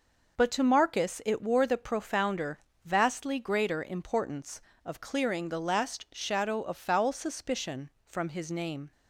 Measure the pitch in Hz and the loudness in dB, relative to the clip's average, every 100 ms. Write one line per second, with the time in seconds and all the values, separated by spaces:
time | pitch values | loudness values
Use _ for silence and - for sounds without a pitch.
0 | _ _ _ - 240 - 254 262 330 - | _ _ _ 0 0 4 6 6 6 2
1 | 185 - - 220 208 240 262 240 - 220 | 0 -2 -2 -2 2 2 4 0 -2 -4
2 | - 202 202 190 147 151 _ _ 165 190 | 0 0 2 0 -4 -6 _ _ 0 4
3 | 233 - 277 269 226 208 214 156 - 180 | 4 2 -4 -4 0 2 2 0 -2 -6
4 | - 226 - 143 - - - _ 180 151 | -2 -2 0 -6 -8 -16 -18 _ -10 -10
5 | - 277 254 170 170 165 165 190 254 - | -4 0 0 0 -2 -4 0 0 0 -6
6 | - - - 202 208 220 - 170 - 180 | -12 -8 -2 0 0 -2 -4 -6 2 2
7 | 240 269 311 - - 254 - 131 143 _ | 2 0 -6 -6 -4 -4 -4 -8 -10 _
8 | _ 185 170 165 160 170 170 143 147 _ | _ -4 -4 -4 -4 -4 -4 -6 -10 _